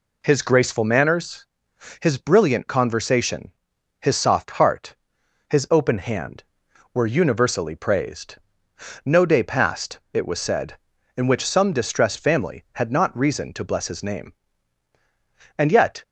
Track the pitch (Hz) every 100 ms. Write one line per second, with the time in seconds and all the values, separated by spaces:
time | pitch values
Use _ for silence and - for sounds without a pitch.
0 | _ _ - 135 - 127 123 - 110 120
1 | 147 170 - - _ _ _ _ - -
2 | 170 135 - 202 175 117 - 131 123 113
3 | - 127 - 73 - _ _ _ _ _
4 | 143 - 127 90 - - 135 - - _
5 | _ _ _ _ _ 147 135 160 143 110
6 | 120 104 64 - _ _ _ _ _ 123
7 | 113 131 170 107 120 - 80 80 - 95
8 | 65 - - - _ _ _ _ - -
9 | 131 170 180 147 107 127 92 - - -
10 | _ 110 92 85 - 82 69 - _ _
11 | _ - 127 123 - 185 202 131 110 -
12 | 113 - 143 160 82 - _ - 117 143
13 | 185 117 143 127 65 - 98 90 - 90
14 | 101 101 - _ _ _ _ _ _ _
15 | _ _ _ _ _ - 151 220 107 -
16 | _